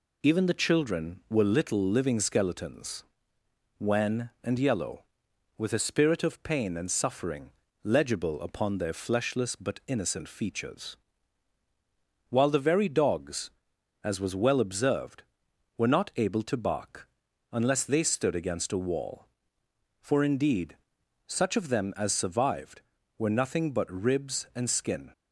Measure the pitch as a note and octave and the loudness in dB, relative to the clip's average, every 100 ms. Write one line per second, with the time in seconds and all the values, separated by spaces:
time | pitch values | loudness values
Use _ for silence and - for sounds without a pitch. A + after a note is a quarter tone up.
0 | _ _ C#3+ E3+ F#3 - - E3 C3+ E2+ | _ _ 2 4 2 0 2 2 2 -4
1 | D#2+ F#2 _ G#2+ G2+ A#2+ D#3+ G#2+ F#2+ A2 | -4 -10 _ 4 4 4 2 0 2 2
2 | C3+ A2+ - A2+ F#2+ - D#2+ A1 - - | 2 0 2 2 2 -2 -10 -10 -12 -14
3 | _ _ _ _ _ _ _ _ G#2 G#2 | _ _ _ _ _ _ _ _ 0 2
4 | G#2 A2 A#2+ _ A#2+ B2 C#3 G#2 B1 B1 | 2 -2 -6 _ -4 0 2 0 -2 -8
5 | _ _ _ _ _ - G#2+ A2 - - | _ _ _ _ _ -6 -2 0 0 4
6 | D3+ E3 E3 - - D3+ G2+ E2+ F2+ - | 4 4 -2 -4 -4 -2 -2 -4 -4 -2
7 | C3+ - F2+ D2 C2+ _ _ _ G#2 B2+ | -2 -4 -6 -6 -12 _ _ _ 2 2
8 | C#3+ G2+ E2 D2 E2+ - G#2 G2 E2 - | 2 0 0 -4 -8 -4 -2 0 -4 -4
9 | - A#2+ - B2 B2 - G2+ - - B2 | -2 -2 -2 -4 -4 -4 -6 -8 -6 -4
10 | F2 F2+ D2+ - G#2 - - - - - | -4 -6 -10 -6 -6 -6 -10 -12 -16 -16
11 | _ _ _ _ _ _ _ _ _ _ | _ _ _ _ _ _ _ _ _ _
12 | _ _ _ A#2+ C#3+ D3 C#3+ F3+ G3+ C3+ | _ _ _ 4 4 4 4 2 2 4
13 | C#3 E2 C#2+ - - _ _ _ _ _ | 4 2 -4 -10 -10 _ _ _ _ _
14 | G#2 F#2 F#2+ F#2 B2 C#3 G2+ F#2+ C3 F2+ | -4 -2 -2 2 2 2 0 0 0 0
15 | B1 - _ _ _ _ _ - A#2 D3+ | -4 -14 _ _ _ _ _ 0 2 2
16 | G3+ - G#2 G#2+ G#2+ B2+ G2+ D2+ - - | 0 -2 0 0 -2 -2 -2 -2 -6 -20
17 | - _ _ _ _ A#2+ A#2+ C3+ - C#3+ | -20 _ _ _ _ 0 2 0 2 0
18 | D#3+ - G#2 E2+ F2+ E2+ - G2 F#2 D#2+ | 2 0 0 0 -2 -4 -4 -4 -2 -4
19 | G#1 - _ _ _ _ _ _ _ _ | -4 -12 _ _ _ _ _ _ _ _
20 | - C#3+ C#3+ C3+ D3+ G#2+ E2 - _ _ | 0 2 4 2 2 0 -2 -12 _ _
21 | _ _ - - F#3 A#3+ E3 A#2 G2 - | _ _ -10 0 0 0 0 0 0 -2
22 | G#2 - F#2+ F#2+ C3+ D#2+ C2 - _ _ | -2 0 0 0 0 -2 -10 -20 _ _
23 | _ - A2 A2 C3 E3 D#3+ A2+ F#2 F#2 | _ -4 0 0 0 0 0 -2 -2 -2
24 | A2 C#3 C#3 C3 - B2 B2 - - D#2+ | 0 0 -2 -8 -8 -6 -2 -2 -2 -6
25 | C2 - _ | -8 -20 _